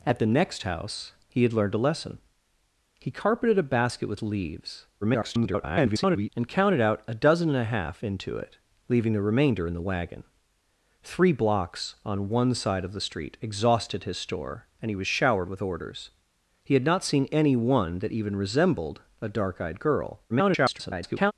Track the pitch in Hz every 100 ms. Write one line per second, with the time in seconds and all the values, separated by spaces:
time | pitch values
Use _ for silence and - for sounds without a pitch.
0 | - 117 110 123 190 - 98 85 113 -
1 | - _ _ 123 120 113 101 107 135 -
2 | - - _ _ _ _ _ _ _ _
3 | 139 - 202 233 240 196 143 120 120 -
4 | - 104 107 104 82 80 - - - _
5 | 104 127 - 117 117 101 67 82 127 107
6 | 190 131 107 - 120 - 202 160 107 110
7 | - 113 147 170 170 135 110 117 76 -
8 | 107 98 - 57 - - _ _ - 123
9 | 113 107 104 117 147 95 85 85 90 92
10 | 82 - - _ _ _ _ _ _ _
11 | - - 185 131 110 104 87 - - -
12 | 113 98 98 117 123 120 110 95 92 101
13 | - - 73 - 113 101 120 117 - 101
14 | 95 92 - - 65 73 _ _ 113 98
15 | 95 - 139 101 90 95 98 82 - -
16 | - _ _ _ _ _ - 135 135 175
17 | - 143 135 151 151 127 117 135 85 87
18 | 107 113 104 98 98 123 180 123 78 73
19 | _ _ 113 110 95 - 87 92 151 120
20 | 62 - _ 117 196 175 131 - - 90
21 | 95 - 202